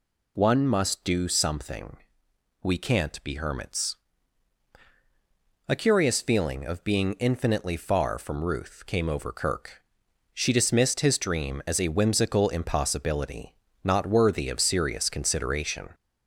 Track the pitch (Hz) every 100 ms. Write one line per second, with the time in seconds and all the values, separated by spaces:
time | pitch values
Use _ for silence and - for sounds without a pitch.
0 | _ _ _ - 104 127 139 98 98 -
1 | - 90 90 - 82 76 - - - -
2 | _ _ _ _ _ _ 95 87 - 113
3 | 73 - 73 69 78 65 - - - -
4 | _ _ _ _ _ _ _ _ - _
5 | _ _ _ _ _ _ - 131 226 208
6 | 143 - - 110 78 67 71 87 - 101
7 | 95 104 123 127 117 107 90 85 - 95
8 | 67 55 - 73 85 69 - - - 95
9 | 80 73 64 - 76 - - - _ _
10 | _ _ _ - - 120 - 117 131 -
11 | 147 - 95 82 69 69 - 87 87 82
12 | 107 107 113 104 101 85 - 78 71 76
13 | 78 73 69 - - _ _ _ 95 95
14 | 95 113 110 - 65 64 - 92 73 57
15 | - 73 - 80 64 73 76 - 50 -
16 | _ _